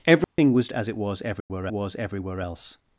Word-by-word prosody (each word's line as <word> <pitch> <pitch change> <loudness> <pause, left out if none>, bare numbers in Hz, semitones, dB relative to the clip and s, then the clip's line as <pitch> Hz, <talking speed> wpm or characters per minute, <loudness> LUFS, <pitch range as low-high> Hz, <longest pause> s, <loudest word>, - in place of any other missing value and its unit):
Everything 165 -3 +7
was 125 -1 +4
as 120 -3 -3
it 115 - -4
was 100 -3 -4
everywhere 95 -2 -6
was 100 -2 -4
everywhere 95 -1 -5
else. 85 -2 -9
100 Hz, 180 wpm, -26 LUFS, 95-120 Hz, -, Everything